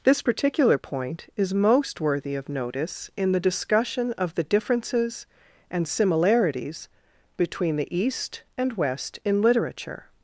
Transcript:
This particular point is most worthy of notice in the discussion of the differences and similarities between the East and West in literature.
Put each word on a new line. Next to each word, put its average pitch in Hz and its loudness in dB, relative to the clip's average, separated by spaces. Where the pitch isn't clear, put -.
This 277 4
particular 262 2
point 139 -4
is 190 -2
most 220 2
worthy 143 -2
of 139 -6
notice 135 -6
in 190 2
the 180 2
discussion 226 0
of 175 -4
the 165 0
differences 233 0
and 175 -2
similarities 175 0
between 165 0
the 151 -2
East - -4
and 254 -2
West 135 -4
in 202 2
literature. 220 0